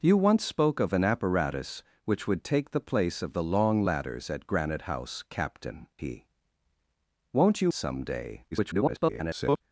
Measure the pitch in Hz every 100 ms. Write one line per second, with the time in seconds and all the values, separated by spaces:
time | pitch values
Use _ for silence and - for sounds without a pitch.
0 | 160 196 196 214 - - 151 143 98 92
1 | 95 117 95 90 71 67 - - _ _
2 | - 104 - 92 - 143 139 147 - 123
3 | 87 - 85 90 82 98 107 107 98 76
4 | 65 60 - 73 - 95 78 78 - 67
5 | 64 - - - 73 - 60 55 58 _
6 | 71 60 _ _ _ _ _ _ _ _
7 | _ _ _ 123 196 208 180 - 71 65
8 | 65 62 60 53 _ 80 101 90 135 -
9 | 165 - 80 - 123 143 _